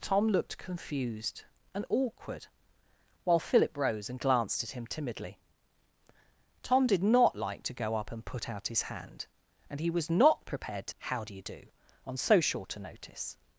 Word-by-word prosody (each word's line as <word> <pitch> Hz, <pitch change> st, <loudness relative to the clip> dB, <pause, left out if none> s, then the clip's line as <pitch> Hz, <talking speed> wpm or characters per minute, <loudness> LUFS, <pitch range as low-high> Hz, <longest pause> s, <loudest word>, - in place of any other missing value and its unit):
Tom 200 Hz, +2 st, +2 dB
looked 210 Hz, -4 st, 0 dB
confused 130 Hz, -, -5 dB, 0.3 s
and 200 Hz, +2 st, -4 dB
awkward, 255 Hz, -3 st, -2 dB, 0.8 s
while 170 Hz, -2 st, +5 dB
Philip 150 Hz, -, +3 dB
rose 110 Hz, -7 st, -1 dB
and 125 Hz, +1 st, -7 dB
glanced 125 Hz, -5 st, +3 dB
at 115 Hz, -, -7 dB
him 120 Hz, -3 st, -8 dB
timidly. 130 Hz, -4 st, -6 dB, 1.3 s
Tom 260 Hz, 0 st, +4 dB
did 195 Hz, -6 st, +2 dB
not 245 Hz, +4 st, +6 dB
like 100 Hz, 0 st, -5 dB
to -, -, -3 dB
go 110 Hz, -2 st, -3 dB
up 105 Hz, -1 st, -4 dB
and 115 Hz, -1 st, -9 dB
put 120 Hz, -2 st, -6 dB
out 105 Hz, -3 st, -4 dB
his 115 Hz, -2 st, +2 dB
hand, -, -, -9 dB, 0.4 s
and 145 Hz, -, -7 dB
he 165 Hz, +2 st, 0 dB
was 170 Hz, -1 st, 0 dB
not 260 Hz, -, +6 dB
prepared -, -, -7 dB
to -, -, -6 dB
"How 125 Hz, -3 st, -4 dB
do 105 Hz, -2 st, -12 dB
you 95 Hz, -, -12 dB
do?" -, -, -11 dB, 0.4 s
on 130 Hz, 0 st, -6 dB
so 195 Hz, -, +6 dB
short 95 Hz, -, -1 dB
a -, -, -12 dB
notice. 90 Hz, -5 st, -8 dB
130 Hz, 175 wpm, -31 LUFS, 115-185 Hz, 1.3 s, not